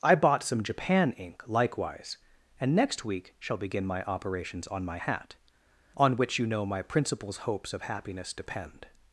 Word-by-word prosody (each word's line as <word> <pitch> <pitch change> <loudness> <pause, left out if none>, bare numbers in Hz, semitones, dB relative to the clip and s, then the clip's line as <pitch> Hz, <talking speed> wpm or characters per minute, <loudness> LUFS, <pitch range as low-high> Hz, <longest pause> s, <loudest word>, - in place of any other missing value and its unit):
I 175 +4 +10
bought 145 -4 +6
some 115 -4 0
Japan 185 - +3
ink 90 -3 -13
likewise, 115 +1 0 0.4
and 135 +4 +3
next 235 - +3
week 95 -4 -5
shall - - -3
begin 100 0 -3
my 95 0 -2
operations 90 -2 -4
on 95 -1 -5
my 85 -1 -5
hat, 85 - -3 0.6
on 135 -3 +6
which 130 0 +2
you 120 - +1
know 110 -2 0
my 95 -1 -2
principals 105 -3 -1
hopes - - -4
of - - -6
happiness 90 -2 -6
depend. - - -10
105 Hz, 170 wpm, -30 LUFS, 95-130 Hz, 0.6 s, I